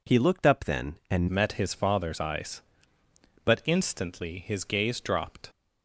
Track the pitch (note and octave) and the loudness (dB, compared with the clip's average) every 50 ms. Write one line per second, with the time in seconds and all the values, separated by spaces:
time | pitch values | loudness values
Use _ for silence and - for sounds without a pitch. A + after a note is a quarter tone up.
0 | _ - B2 A#2+ A#2+ F3 F#3+ - - D3 C#3 - - - D2 B1 B1 C#2+ D#2+ - | _ 6 4 6 6 4 2 4 4 4 4 4 0 -4 -4 -2 -4 -6 -10 -12
1 | _ _ F#2+ F2+ F2 F2+ F#2 F#2+ G#2 G#2 - - G2+ F2 - - - G2 G#2 G2 | _ _ 0 2 2 2 2 0 0 0 0 -4 -4 -4 -2 -2 0 0 0 0
2 | F2 E2 D2+ - D#2+ D#2 D2+ - - - - - _ _ _ _ _ _ _ _ | -2 -4 -6 -6 -6 -4 -4 -6 -8 -10 -14 -16 _ _ _ _ _ _ _ _
3 | _ _ _ _ _ _ _ _ _ - A2+ - - D#3 E3 F#3+ F3+ - - - | _ _ _ _ _ _ _ _ _ 2 2 2 2 0 0 0 0 -4 -4 -6
4 | F#2+ F2 - - F2+ E2 E2 F#2 F2+ - G#2+ F#2+ - - G#2+ G2+ G#2 A#2 B2 - | -6 -8 -6 -8 -8 -8 -8 -10 -8 -6 -6 -6 -4 -2 -2 0 0 -2 -4 -6
5 | - - G2 E2 D#2+ - _ - - - _ _ _ _ _ _ | -4 -2 -2 -2 -2 -6 _ -20 -20 -20 _ _ _ _ _ _